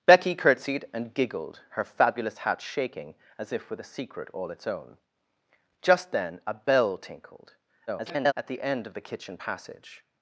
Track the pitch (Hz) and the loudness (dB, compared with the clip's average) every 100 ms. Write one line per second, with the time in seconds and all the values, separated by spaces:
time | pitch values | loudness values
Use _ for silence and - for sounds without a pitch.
0 | - 180 180 170 151 131 - 135 - 117 | 10 10 8 4 4 4 0 -6 -6 -10
1 | 117 - 127 90 76 - - - 104 - | -6 -2 -2 -2 -10 -14 -10 -6 -6 2
2 | 120 120 110 - 110 90 - - 127 - | 2 2 -6 -4 -4 -4 -4 -6 -6 -8
3 | 73 - _ - 110 120 - 104 104 - | -14 -18 _ -14 -8 -8 -8 -12 -12 -14
4 | 123 - - 92 87 85 113 90 64 - | -12 -12 -12 -10 -10 -8 -8 -8 -12 -20
5 | _ _ _ _ _ _ _ _ - 180 | _ _ _ _ _ _ _ _ 4 4
6 | - 107 87 87 - 110 - 135 110 92 | 4 -2 -2 -6 -10 -6 2 4 4 -2
7 | - 78 - - - _ _ _ - 95 | -10 -18 -20 -20 -20 _ _ _ -10 -8
8 | 113 143 135 131 - 127 139 131 107 101 | -6 -2 0 -2 -8 -8 -4 -6 -6 -12
9 | - 110 - 92 - 95 - - - - | -10 -12 -12 -10 -8 -8 -12 -18 -20 -20
10 | _ _ | _ _